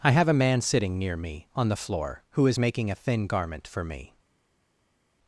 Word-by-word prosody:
I 145 - +7
have 170 +6 +6
a 160 - +6
man 130 -3 +4
sitting 105 -6 +1
near 95 -2 -3
me, 80 -1 -10
on 125 -4 +1
the 105 - +1
floor, - - -6
who 140 -2 +4
is 125 -1 +2
making 120 -3 0
a 100 - -3
thin 110 -2 -2
garment 85 -6 -4
for 90 - -6
me. 80 -5 -11
105 Hz, 205 wpm, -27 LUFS, 90-130 Hz, -, I